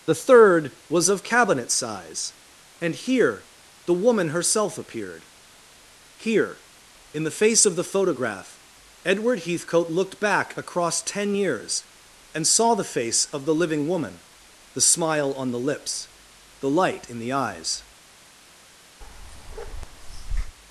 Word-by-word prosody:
The 160 - +2
third 195 - +7 0.2
was 175 +4 +3
of 200 -2 0
cabinet 240 +1 +2
size, - - -3 0.5
and 170 -1 -3
here 260 - 0 0.4
the 175 - +1
woman 195 -2 +2
herself 175 +4 0
appeared. 90 -8 -13 0.9
Here, - - -2 0.5
in 155 +1 -5
the 155 -1 -5
face 215 0 +6
of 195 - 0
the 175 - -2
photograph, 130 - -3 0.5
Edward 210 +4 0
Heathcote 170 0 -2
looked 190 +3 -3
back 205 -3 0
across 170 -1 -2
ten 205 +3 -3
years, 200 -2 -2 0.5
and 155 0 0
saw 230 +6 +6
the 190 - -3
face 115 -7 0
of 145 -3 -10
the 160 - +1
living 155 -3 -1
woman, 145 - -5 0.5
the - - -6
smile 155 -4 +4
on 130 -2 -6
the 120 - -6
lips, 140 +3 -5 0.5
the 135 - -3
light 185 +4 0
in 120 -1 -13
the 120 +3 -7
eyes. 115 -12 -4
170 Hz, 130 wpm, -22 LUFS, 145-195 Hz, 0.9 s, third